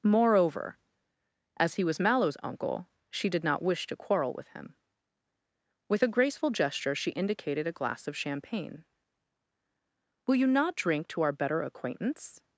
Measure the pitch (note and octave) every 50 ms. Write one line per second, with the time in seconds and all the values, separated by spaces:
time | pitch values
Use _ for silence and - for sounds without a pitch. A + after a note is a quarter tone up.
0 | - G#3 G#3 A3 A#3 A#3 G#3+ G3 F3 D#3+ C#3+ - - - - _ _ _ _ _
1 | _ _ _ _ _ _ _ _ _ _ _ - E3 E3 - - F#3 E3 D#3 -
2 | F3+ G#3 B3 C4 G#3+ D3+ - - - - - - - - B1+ - F3+ _ _ _
3 | _ _ - - - G3 E3+ E3+ D#3+ D#3+ D3 - D#3+ F#3 F3 - - - - -
4 | - - G3+ F3 C#3 B2+ - - - - - - - - - _ _ _ _ _
5 | _ _ _ _ _ _ _ _ _ _ _ _ _ _ _ _ _ _ G#3 G#3
6 | B3+ A#3+ G#3 A#3+ B3+ C#4+ - - - D4+ A3+ - D#3 C#3 - - - C#3+ C#3+ -
7 | - F3 - - F#3 G3+ G#3+ - - D3+ C#3+ D3+ D3+ E3+ E3 - C#3 A#2 A#2 -
8 | - - D3 - - C#3+ C#3+ C#3+ - - - G#3+ G#3+ - - D#3 E3 _ _ _
9 | _ _ _ _ _ _ _ _ _ _ _ _ _ _ _ _ _ _ _ _
10 | _ _ _ _ _ - C4+ B3+ C4+ C4 C4 C4+ D4+ F4 E4+ - - F#3 D#3 D3
11 | E3 - - F3 D#3+ D3 C#3 - C#3+ C#3 D3+ D#3+ - C3 _ - - B2+ C3 -
12 | F#3 A#3+ D#4 - - - - - _ _ _